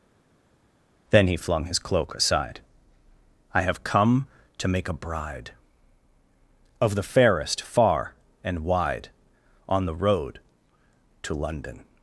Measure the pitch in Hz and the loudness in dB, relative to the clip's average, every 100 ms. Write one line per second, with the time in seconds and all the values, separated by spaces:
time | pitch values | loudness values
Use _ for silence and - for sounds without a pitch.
0 | _ _ _ _ _ _ _ _ _ _ | _ _ _ _ _ _ _ _ _ _
1 | _ 107 95 85 - 80 85 - - 92 | _ 6 6 0 0 -2 -2 -6 -2 -2
2 | 71 - - 82 65 - _ _ _ _ | -2 -4 0 0 -2 -12 _ _ _ _
3 | _ _ _ _ _ 92 92 - - 104 | _ _ _ _ _ -2 -2 -4 0 2
4 | 110 127 135 - _ - 95 92 90 78 | 4 2 -2 -16 _ -6 -2 -2 -4 -8
5 | 85 80 76 65 60 - _ _ _ _ | -8 -8 -8 -12 -16 -20 _ _ _ _
6 | _ _ _ _ _ _ _ _ 117 101 | _ _ _ _ _ _ _ _ 0 0
7 | 95 135 123 85 69 - - - 110 76 | 2 4 6 4 -2 -8 -2 2 4 2
8 | 55 _ _ _ 98 87 80 90 78 60 | -4 _ _ _ -6 -6 -2 0 0 -4
9 | - _ _ _ _ _ - 95 90 80 | -10 _ _ _ _ _ -2 -2 -2 0
10 | 101 95 67 - _ _ _ _ _ _ | 0 2 -2 -12 _ _ _ _ _ _
11 | _ _ - 76 76 78 64 58 - _ | _ _ -8 -4 -4 -6 -10 -16 -20 _